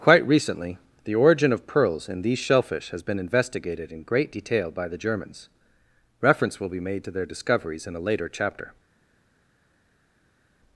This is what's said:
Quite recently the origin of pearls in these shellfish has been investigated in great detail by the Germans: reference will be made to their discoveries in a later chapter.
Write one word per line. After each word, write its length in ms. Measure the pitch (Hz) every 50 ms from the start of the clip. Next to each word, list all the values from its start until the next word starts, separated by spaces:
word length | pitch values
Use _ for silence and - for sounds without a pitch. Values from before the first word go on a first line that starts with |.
Quite 240 | - 151 165 170 -
recently 540 | - 151 151 - - 92 78 87 87 90 - _ _ _ _ _
the 100 | - 107
origin 400 | 110 131 160 170 143 147 139 117
of 140 | 104 -
pearls 420 | - - 151 131 95 80 76 - -
in 140 | 92 90 90
these 160 | 113 131 -
shellfish 500 | - - 135 131 - - - 76 - -
has 140 | - - -
been 160 | - 101 98
investigated 720 | 90 87 - 123 120 - - 95 82 90 85 80 80 -
in 100 | 82 78
great 300 | 76 - 113 127 139 -
detail 400 | - 107 - - 117 110 90 82
by 160 | 78 92 87
the 100 | 85 87
Germans: 520 | 85 - 110 113 98 80 - - - - _ _ _ _ _ _ _ _ _ _ _ _ _ _ _
reference 380 | - 131 156 - 127 104 - -
will 100 | 101 90
be 100 | 90 90
made 240 | 87 92 101 95 -
to 80 | 104
their 160 | 87 95 90
discoveries 580 | 78 82 - - - 123 107 - 82 78 80 -
in 100 | - 87
a 40 | 85
later 280 | 85 104 110 90 85
chapter. 460 | 80 - - 104 98 - - - - _ _ _ _ _ _ _ _ _ _ _ _ _ _ _ _ _ _ _ _ _ _ _ _ _ _ _ _ _ _ _ _ _ _ _ _ _ _ _ _ _